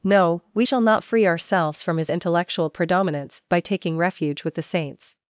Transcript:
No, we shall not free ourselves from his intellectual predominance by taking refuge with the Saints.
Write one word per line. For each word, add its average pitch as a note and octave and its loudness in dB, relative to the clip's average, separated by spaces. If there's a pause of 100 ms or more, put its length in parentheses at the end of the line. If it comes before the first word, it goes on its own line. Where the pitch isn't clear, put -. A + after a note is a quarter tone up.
No, F#3 4 (120)
we A3+ 2
shall B3+ 2
not A3 4
free A3+ 2
ourselves E3+ 0
from E3 -2
his D#3+ -2
intellectual E3+ -2
predominance E3+ -2
by F3 2
taking E3+ -4
refuge E3 -2
with D#3+ -6
the E3 -6
Saints. - -6 (240)